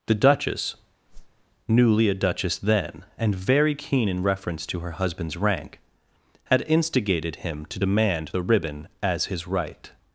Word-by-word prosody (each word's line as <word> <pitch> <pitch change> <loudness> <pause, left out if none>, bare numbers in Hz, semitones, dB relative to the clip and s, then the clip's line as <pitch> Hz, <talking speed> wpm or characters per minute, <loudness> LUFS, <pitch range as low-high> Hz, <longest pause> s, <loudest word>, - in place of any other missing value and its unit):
The 110 - +4
Duchess, 135 +6 +2 0.9
newly 115 -1 +5
a 100 - +1
duchess 95 -1 -1
then 100 -4 -1
and 105 -3 0
very 145 +10 +3
keen 135 -6 0
in 90 -1 -2
reference 95 -5 -2
to 90 - -4
her 85 0 -7
husband's 85 -2 -4
rank, 105 0 -2 0.7
had 130 - +3
instigated 110 - +1
him 75 -3 -7
to - - -9
demand 95 -5 +1
the 90 - -2
ribbon 80 -8 0
as - - 0
his 90 -3 -6
right. 90 -4 -5
95 Hz, 150 wpm, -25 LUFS, 85-110 Hz, 0.9 s, newly